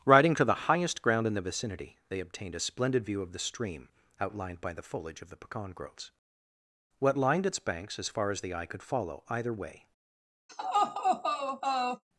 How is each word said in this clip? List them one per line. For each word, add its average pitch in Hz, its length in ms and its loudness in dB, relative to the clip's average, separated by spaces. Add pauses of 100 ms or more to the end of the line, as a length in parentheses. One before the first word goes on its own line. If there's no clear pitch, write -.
Riding 143 320 10
to 139 100 4
the 107 200 2
highest 170 380 2
ground 113 240 4
in 107 80 2
the 101 60 0
vicinity, 90 560 -6 (120)
they 95 100 -4
obtained 90 360 -8
a 85 40 -6
splendid 123 460 0
view 101 160 0
of 87 120 -6
the 90 60 -10
stream, 82 500 -6 (300)
outlined 95 400 -4
by 90 140 -6
the 82 80 -10
foliage 80 400 -8
of 85 80 -16
the 82 80 -16
pecan 101 340 -10
groves - 400 -12 (840)
what 135 200 2
lined 143 320 2
its - 140 -2
banks 90 360 -6
as 101 120 -6
far 101 200 0
as 98 120 -2
the 90 120 -6
eye 85 120 -4
could - 180 -12
follow 92 460 -4
either 120 240 -4
way. 92 340 -10 (2250)